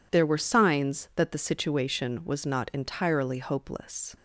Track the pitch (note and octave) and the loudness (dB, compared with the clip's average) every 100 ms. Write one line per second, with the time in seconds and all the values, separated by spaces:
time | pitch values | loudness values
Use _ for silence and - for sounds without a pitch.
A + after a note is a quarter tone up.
0 | _ E3+ D#3 D3+ - A#3 G3 C#3+ C#3 D3 | _ 2 4 2 4 6 6 4 0 -4
1 | - - E3 D3+ - D#3+ E3 C#3+ C3 - | -6 -2 -2 -2 -4 -2 0 0 -2 -2
2 | B2 A#2+ E3 C#3+ D3 C3 - C#3+ C3 - | -4 -4 -4 -4 -2 -2 -2 -6 -6 -2
3 | F3+ D3+ C3 B2+ C3 C#3 - - - - | 0 2 0 -4 -4 -4 -4 -12 -10 -12
4 | - - | -12 -12